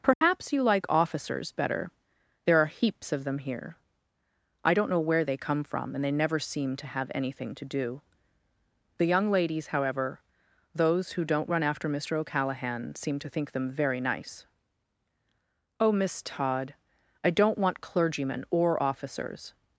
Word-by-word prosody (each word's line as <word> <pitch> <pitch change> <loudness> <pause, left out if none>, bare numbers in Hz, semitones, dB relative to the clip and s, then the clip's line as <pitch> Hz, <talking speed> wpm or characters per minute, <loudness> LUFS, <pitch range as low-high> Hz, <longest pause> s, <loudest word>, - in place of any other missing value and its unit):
"Perhaps 320 +8 +4
you 280 -2 +2
like 205 -5 +4
officers 160 -1 +1
better. - - -2 0.5
There 165 -2 +8
are 155 - +6
heaps 200 +5 -2
of 145 -3 -1
them 135 0 -2
here. 130 -4 -7 0.9
I 165 - +7
don't 210 +3 +2
know 180 - +3
where 165 0 +3
they 135 -3 -2
come 150 +1 -1
from, - - -5
and 140 - -3
they 140 - +1
never 155 +2 +2
seem 140 -2 -3
to 140 +1 -10
have 130 0 -4
anything 135 0 -4
to 145 - -11
do. 135 -1 -4 1.0
The 170 - +4
young 185 +4 +4
ladies, 165 -5 +1
however 135 -2 -1 0.5
those 165 +2 +2
who 175 - -1
don't 155 +1 0
run 170 -1 +2
after 150 +1 0
Mister 145 +2 -2
O'Callaghan 135 -5 -2
seem 145 -2 -3
to 145 - -9
think 150 -1 -4
them 130 0 -2
very 135 -2 0
nice." 125 0 -4 1.4
"Oh, 220 0 +6
Miss 195 -3 0
Todd, 135 0 -3 0.5
I 175 - +5
don't 210 +5 +4
want 185 -2 +1
clergymen 145 -7 -1
or 170 -2 +3
officers." 135 -1 -4
150 Hz, 160 wpm, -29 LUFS, 135-170 Hz, 1.4 s, There